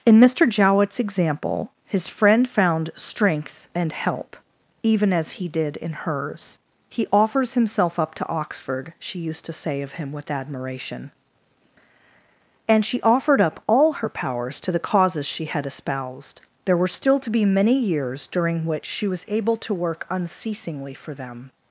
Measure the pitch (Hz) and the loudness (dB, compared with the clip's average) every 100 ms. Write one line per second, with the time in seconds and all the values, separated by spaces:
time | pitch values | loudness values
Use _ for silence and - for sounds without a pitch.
0 | - 220 247 - 302 208 196 196 202 - | 8 10 8 6 2 4 4 4 2 0
1 | 208 190 165 147 80 85 - _ _ 190 | -4 0 0 0 -4 -4 -6 _ _ -4
2 | - - 208 226 254 - 180 165 160 - | -4 2 4 4 2 2 2 2 -2 -6
3 | - - 202 151 156 - - 170 165 - | -10 0 0 0 -6 -18 -8 -2 -2 -2
4 | - 135 - - _ _ _ _ 220 214 | -4 -4 -10 -18 _ _ _ _ 0 4
5 | 202 175 156 - 175 160 151 147 - 151 | 4 2 -2 -6 -4 -2 -2 -4 -8 -6
6 | - 143 143 - - - _ _ _ - | -4 -4 -4 -8 -14 -16 _ _ _ -4
7 | - 208 220 269 254 254 220 - 175 - | 2 4 4 2 0 0 0 2 0 0
8 | 156 - - 160 - - - 131 135 _ | -4 -4 -6 -4 -6 -10 -6 -6 -8 _
9 | - 180 165 156 - 160 165 139 139 - | -10 -6 -6 -6 -8 -6 -4 -4 -6 -8
10 | 139 147 - 143 131 135 131 131 - 123 | -8 -8 -6 -6 -6 -8 -6 -8 -8 -10
11 | 139 _ _ _ _ _ _ _ _ _ | -12 _ _ _ _ _ _ _ _ _
12 | _ _ _ _ _ _ - 220 208 247 | _ _ _ _ _ _ 2 2 2 0
13 | 226 254 277 269 170 - - 233 311 277 | 4 4 4 4 4 0 2 4 4 2
14 | - - 151 123 123 - - 170 - 202 | -6 -4 -4 -4 -4 -4 -2 -2 2 2
15 | 185 165 135 - 156 156 135 - - 139 | 4 0 -4 -4 -4 -4 -4 -8 -6 -4
16 | 127 131 - - _ _ - 175 180 - | -6 -10 -14 -16 _ _ 0 2 2 2
17 | 269 277 240 220 202 190 208 269 220 151 | 2 2 2 2 4 4 4 2 2 0
18 | 131 135 - 180 170 165 160 156 - - | -2 -6 -4 -2 0 0 -2 -4 -4 -4
19 | 208 180 - 214 214 226 - 185 170 160 | -2 -4 -4 -2 -2 -4 -4 -4 -4 -6
20 | - 185 170 - 220 208 - 147 139 139 | -6 -6 -6 -6 -8 -6 -8 -8 -10 -12
21 | - 139 127 120 131 _ _ | -12 -10 -10 -12 -16 _ _